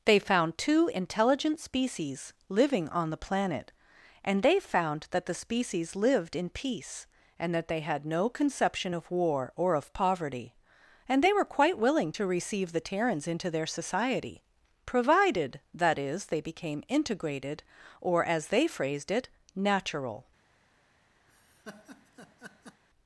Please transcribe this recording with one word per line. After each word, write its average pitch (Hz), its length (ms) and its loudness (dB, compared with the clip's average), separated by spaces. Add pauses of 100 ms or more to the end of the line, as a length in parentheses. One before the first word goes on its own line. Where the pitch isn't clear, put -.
They 208 140 8
found 175 380 2
two 320 300 2
intelligent 262 720 0
species 175 720 -6 (160)
living 214 400 2
on 165 220 -2
the 156 120 -8
planet, 190 480 -4 (520)
and 196 180 0
they 320 180 4
found 156 520 -2
that 180 160 -2
the 180 60 -6
species 208 640 -6
lived 202 400 0
in 175 140 -4
peace - 560 -10 (320)
and 170 180 -2
that 165 120 -4
they 160 140 -4
had 147 240 -4
no 165 240 0
conception 220 680 -2
of 170 180 -8
war 156 440 0
or 175 180 2
of 143 200 -2
poverty. 156 640 -2 (520)
And 269 160 4
they 392 100 6
were 392 120 2
quite 311 320 2
willing 226 340 2
to 196 160 -4
receive 180 460 -2
the 165 80 0
Terrans 196 460 -2
into 170 240 -4
their 160 160 -2
society. 180 760 -4 (420)
Provided, 247 760 2 (120)
that 156 260 2
is, 139 280 -4
they 156 140 -2
became 151 480 -8
integrated, 156 720 -2 (360)
or 175 240 2
as 165 240 0
they 277 200 4
phrased 143 420 -4
it 220 180 -2 (260)
natural. 165 720 -2 (2750)